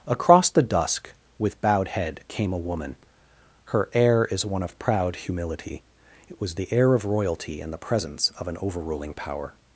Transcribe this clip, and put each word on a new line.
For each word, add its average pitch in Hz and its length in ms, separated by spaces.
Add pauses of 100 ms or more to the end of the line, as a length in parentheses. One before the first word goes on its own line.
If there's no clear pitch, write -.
Across 175 420
the 160 140
dusk, 92 500 (240)
with 107 240
bowed 101 280
head, 80 380
came 98 240
a 92 60
woman. 85 380 (680)
Her 107 280
air 120 320
is 98 180
one 95 200
of - 160
proud 92 360
humility. 82 680 (440)
It - 140
was 92 140
the 95 180
air 127 220
of 107 100
royalty 92 560
in 80 80
the - 80
presence 80 640
of 90 80
an 85 140
overruling 80 520
power. 71 400 (220)